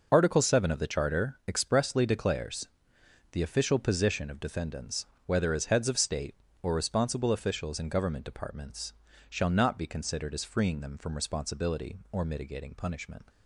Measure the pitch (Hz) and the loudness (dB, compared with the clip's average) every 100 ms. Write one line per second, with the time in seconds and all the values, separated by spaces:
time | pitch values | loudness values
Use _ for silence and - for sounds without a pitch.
0 | _ 147 170 156 - 131 90 73 76 - | _ 6 6 4 4 4 4 0 0 0
1 | 73 78 123 - - - - 131 - 131 | 0 0 -2 -4 -6 -4 2 2 2 2
2 | 120 107 98 69 53 - - _ _ _ | 2 2 2 0 -4 -10 -12 _ _ _
3 | _ _ _ 87 82 - 135 135 - 87 | _ _ _ -2 0 0 2 2 2 4
4 | 101 - 71 71 78 - 80 69 60 - | 2 2 -6 -6 -6 -4 -4 -6 -8 -8
5 | - _ - 90 85 78 - 117 117 127 | -10 _ 0 2 4 0 2 2 2 0
6 | - 73 71 _ _ _ 92 82 - 110 | 0 -2 -6 _ _ _ 0 0 0 0
7 | 117 127 120 107 101 - 78 76 80 92 | 0 0 0 2 0 -2 -6 -4 -2 0
8 | 92 71 - - - 78 69 - - _ | 0 -2 -8 -10 -10 -8 -12 -12 -14 _
9 | _ - - - 90 90 123 - 80 80 | _ -20 -14 0 2 4 4 0 -6 -6
10 | - 80 76 73 - - 101 78 71 69 | -4 -4 -4 -6 -4 0 2 0 -6 -8
11 | 85 73 - 78 73 73 85 78 - 95 | -6 -6 -4 -4 -4 -2 -2 -2 -6 -10
12 | - 95 82 73 69 69 69 69 87 80 | -6 -2 -2 -4 -6 -8 -10 -6 -6 -6
13 | - - - _ | -10 -14 -18 _